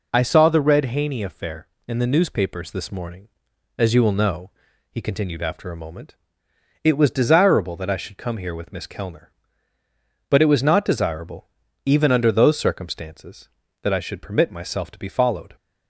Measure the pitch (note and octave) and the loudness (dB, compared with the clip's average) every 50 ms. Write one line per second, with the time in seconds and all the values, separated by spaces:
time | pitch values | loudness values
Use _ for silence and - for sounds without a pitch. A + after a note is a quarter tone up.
0 | _ _ - B2 B2+ - - D#3 D#3 E3 D#3 D#3+ C#3 D3 D3 D3 C#3 A#2+ A#2 C#3+ | _ _ 0 0 0 4 6 6 6 6 4 2 4 4 2 2 2 0 -4 -4
1 | D3 D3 C#3 A#2+ G2+ F#2 - _ - E2 D#2+ D#2 - _ _ _ _ - A#2 A#2 | -4 -4 -4 -4 -6 -6 -6 _ -8 -8 -8 -10 -14 _ _ _ _ -6 -2 -2
2 | B2 B2 C3 D#3 F3+ - _ A#2+ G2 - - F2 E2+ - - G2 - - G2+ F#2 | 0 2 2 0 0 0 _ -2 -2 -2 -2 -10 -10 -6 -8 -8 -8 -6 -8 -10
3 | F2 F2 F2 F#2 G2+ _ _ _ _ _ _ _ _ _ _ - A#2+ A2+ A2+ B2 | -10 -10 -12 -16 -20 _ _ _ _ _ _ _ _ _ _ 0 0 4 4 4
4 | A#2 G#2+ G2 F#2+ G#2+ G2+ F2 E2 F2+ - _ _ _ _ _ _ _ _ _ B2 | 4 4 2 2 0 0 0 -4 -10 -16 _ _ _ _ _ _ _ _ _ -8
5 | - - G2+ - G#2 F#2 E2 D#2 E2+ D#2+ D#2 - - F#2 E2+ E2 E2 D#2+ E2 G2 | -6 -6 -6 -4 -6 -6 -6 -6 -6 -6 -6 -8 -10 -10 -10 -10 -12 -12 -14 -14
6 | C#3+ - _ _ _ _ _ _ _ _ _ _ _ _ _ _ _ D#3 D3 C#3 | -18 -18 _ _ _ _ _ _ _ _ _ _ _ _ _ _ _ 0 2 4
7 | D#3 C3+ - C3 B2 A#2 D#3 E3+ G3 G3 D#3 A2 E2+ F2+ E2+ E2+ F#2 F#2 G2 F2 | 2 2 2 0 2 4 4 4 6 4 4 2 0 -2 -8 -6 -4 -4 -4 -4
8 | - - G2 - - A#2+ A#2 G#2 F#2 F2+ E2+ E2 E2+ - - - - - - - | -6 -14 -16 -10 -8 -8 -6 -6 -6 -8 -8 -8 -10 -10 -12 -12 -12 -12 -10 -10
9 | G2+ F#2 E2 D#2 - _ _ _ _ _ _ _ _ _ _ _ _ _ _ _ | -8 -8 -10 -14 -20 _ _ _ _ _ _ _ _ _ _ _ _ _ _ _
10 | _ _ _ _ _ _ C#3+ C3+ D#3 D3+ D3 A#2+ C3 D3 E3 G3+ G3+ - D3 - | _ _ _ _ _ _ 4 4 6 4 4 2 4 2 2 2 2 0 -2 0
11 | G2+ E2+ D#2 D#2+ E2+ F2 F2 F2 _ _ _ _ _ _ _ _ _ C3+ C#3+ D3+ | -2 -2 -2 -8 -10 -12 -14 -16 _ _ _ _ _ _ _ _ _ 2 2 4
12 | D3+ C#3 B2+ A#2+ A2+ A#2 G#2 G#2+ A#2+ D3+ D3+ - - G2 - - F#2 F2 - - | 4 4 2 4 2 2 4 4 4 4 4 2 -2 -2 -2 -2 -10 -12 -10 -12
13 | E2 D#2+ D#2 - - F2+ G2 - - _ _ _ _ _ _ _ _ G#2 F#2+ F#2 | -12 -14 -14 -16 -18 -18 -18 -20 -20 _ _ _ _ _ _ _ _ -2 -2 -2
14 | E2+ - G2+ F2+ - - G2+ B2 E3+ - G2+ E2+ E2+ - - G2 F2 - - - | -4 -6 -10 -10 -10 -4 0 0 0 0 -4 -12 -12 -8 -6 -8 -8 -8 -12 -12
15 | G2+ F#2+ - - B2 B2 G#2 E2+ - - - _ _ _ _ _ _ | -12 -6 -2 0 0 0 0 -4 -10 -16 -20 _ _ _ _ _ _